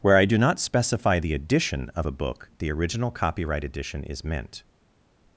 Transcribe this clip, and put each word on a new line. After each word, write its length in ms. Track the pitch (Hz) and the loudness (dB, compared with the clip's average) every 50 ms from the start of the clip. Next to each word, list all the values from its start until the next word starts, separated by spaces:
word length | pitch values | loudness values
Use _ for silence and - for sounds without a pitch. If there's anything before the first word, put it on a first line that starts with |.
Where 160 | - 101 98 | 6 8 8
I 80 | 95 98 | 8 8
do 140 | 101 113 107 | 6 6 4
not 200 | 120 147 180 - | 4 2 2 0
specify 600 | - - - 123 120 - - - - 107 92 87 | -4 -2 0 0 0 0 -2 0 2 2 2 2
the 160 | 80 82 76 | 2 -2 -2
edition 560 | 69 73 80 127 165 - - - 71 64 - - | -4 0 0 0 0 0 -2 -4 -6 -6 -6 -6
of 120 | 85 80 | -4 -4
a 60 | 78 | -4
book 400 | 67 - 78 64 60 _ - - _ _ | -4 -4 -4 -6 -6 _ -16 -20 _ _
the 120 | 85 76 | -4 -4
original 400 | 76 76 85 87 110 113 123 120 | -2 0 -2 -2 -2 -4 -4 -6
copyright 540 | - - - 82 80 - 85 76 78 73 71 | -4 -2 -2 -2 -2 -2 -4 -4 -4 -4 -4
edition 400 | 71 - 71 69 - - 73 69 | -6 -8 -8 -8 -8 -8 -10 -8
is 180 | - 71 - - | -8 -10 -8 -6
meant. 400 | 78 80 67 57 - - - _ _ _ _ _ _ _ _ _ _ _ _ _ _ _ | -6 -6 -6 -6 -10 -16 -20 _ _ _ _ _ _ _ _ _ _ _ _ _ _ _